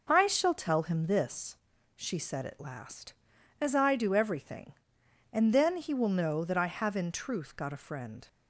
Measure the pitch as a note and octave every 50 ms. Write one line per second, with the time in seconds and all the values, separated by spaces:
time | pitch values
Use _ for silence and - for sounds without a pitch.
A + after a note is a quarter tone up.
0 | _ - D4+ F4+ G4 G4+ - - - F4+ E4 - - F3+ D#3+ D#3 D#3+ - E3+ D#3+
1 | D#3+ D#3+ G3+ G3 C3+ A#2 - - - - - _ _ _ _ _ _ _ _ -
2 | - - F#3+ D#3 - - - C3+ B2+ - - - C#3+ C#3 B2+ A#2 G#2+ - - -
3 | - - - _ _ _ _ _ _ _ _ _ D4 C#4+ B3+ C#4 C4+ C#4 C#4 A#3+
4 | A3+ G3 F#3+ G#3 A3 G#3+ F#3 C3+ - - - - - - - _ _ _ _ _
5 | _ _ _ _ _ _ - A3 A3+ A3 G#3+ C4+ D4+ E4+ F#4 F4+ - - D4 B3+
6 | A#3+ G#3 F#3+ F3+ E3+ D#3 D3+ D#3 E3+ E3 F#3 F#3 F3+ E3+ - - A3 G#3 G3 G3+
7 | F3 F3 E3+ - - - B3+ F#3 C#3+ - - - D#3 C#3+ C#3+ C#3+ - - D#3 C3+
8 | B2 A2+ A2 A#2+ - - _ _ _